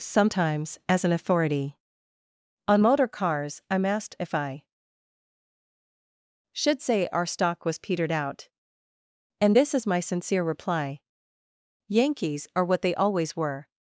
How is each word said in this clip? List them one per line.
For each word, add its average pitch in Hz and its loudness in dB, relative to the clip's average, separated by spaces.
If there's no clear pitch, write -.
Sometimes 165 0
as 185 2
an 175 2
authority 156 0
On 208 6
motor 247 4
cars, 147 -4
I'm 190 2
asked 208 -4
if - -6
I 139 -6
Should - 0
say 208 0
our 175 -2
stock - -4
was 165 -2
petered 170 -4
out, 143 -6
And 208 6
this 277 6
is 262 0
my 180 2
sincere 180 -2
reply: 160 -4
Yankees 202 0
are 180 0
what 180 0
they 180 0
always 190 -2
were. 147 -6